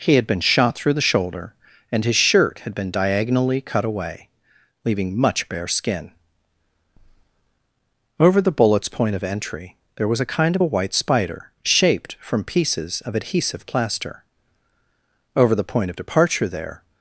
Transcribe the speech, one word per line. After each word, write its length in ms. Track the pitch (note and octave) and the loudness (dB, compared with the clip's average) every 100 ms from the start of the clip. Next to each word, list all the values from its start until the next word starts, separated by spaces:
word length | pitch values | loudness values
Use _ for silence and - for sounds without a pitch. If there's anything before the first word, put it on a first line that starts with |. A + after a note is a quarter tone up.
He 140 | - | 6
had 100 | C#3 | 4
been 160 | A2 F#2+ | 4 -2
shot 340 | - - B2 | 2 4 4
through 200 | - C#3+ | 2 -2
the 140 | C#3+ - | 0 0
shoulder 440 | A2 F2+ F2 F2 _ _ _ _ | 0 -2 -8 -12 _ _ _ _
and 140 | A2+ | -2
his 100 | A2 | 0
shirt 440 | A#2 - G3+ A#2+ - | 0 4 4 2 -2
had 140 | A2+ | -10
been 160 | G2 G2 | -6 -4
diagonally 720 | F#2+ G2 G2+ A2+ B2+ B2+ C3 | -2 0 0 0 0 0 -2
cut 240 | - A2+ | -2 -2
away, 440 | A2 G#2 E2+ E2 - _ _ _ _ _ | -2 -4 -6 -10 -18 _ _ _ _ _
leaving 320 | A#2+ G2+ F#2+ G2+ | -4 -2 -2 0
much 300 | C3 - - | 0 0 -6
bare 180 | F2 F2 | -8 -6
skin. 440 | - - F2+ D#2+ _ _ _ _ _ _ _ _ _ - _ _ _ _ _ _ _ _ _ _ _ | -4 -4 -6 -8 _ _ _ _ _ _ _ _ _ -20 _ _ _ _ _ _ _ _ _ _ _
Over 220 | E3+ F#3+ | 4 6
the 160 | F#3+ D3+ | 0 4
bullet's 300 | A2 G#2 - | 4 4 0
point 260 | - A2 | -2 -2
of 80 | F#2+ | -2
entry 540 | F#2 G2+ - D#2 F2+ _ _ - | -4 -6 -8 -10 -12 _ _ -4
there 100 | G#2+ | -2
was 140 | A2+ | 0
a 100 | C3 | -2
kind 240 | - D#3+ | 0 0
of 80 | F3+ | 2
a 100 | E3+ | 0
white 220 | G2+ G2 | 0 -2
spider, 580 | - - B2+ F2+ E2+ - _ | -4 0 0 0 -6 -14 _
shaped 520 | - - F3+ G2 - - | -2 2 4 2 -4 -16
from 220 | - A2+ | -4 -4
pieces 560 | G2 F3 D#3 - E2 - - | 0 -2 0 -4 -6 -8 -4
of 80 | |
adhesive 500 | G#2+ - - - - | -6 -2 -4 -4 -8
plaster. 580 | - C3 A2+ - - - _ _ _ _ _ _ _ _ _ _ _ | -4 -2 -2 -6 -10 -12 _ _ _ _ _ _ _ _ _ _ _
Over 200 | - A#2+ | 2 4
the 80 | G#2+ | 4
point 280 | F#2+ A#2+ F#2 | 0 -2 -2
of 60 | |
departure 540 | F2 - D#3+ E3+ - G2+ | -6 -2 2 2 0 -4
there 340 | E2 E2 - _ _ | -4 -8 -12 _ _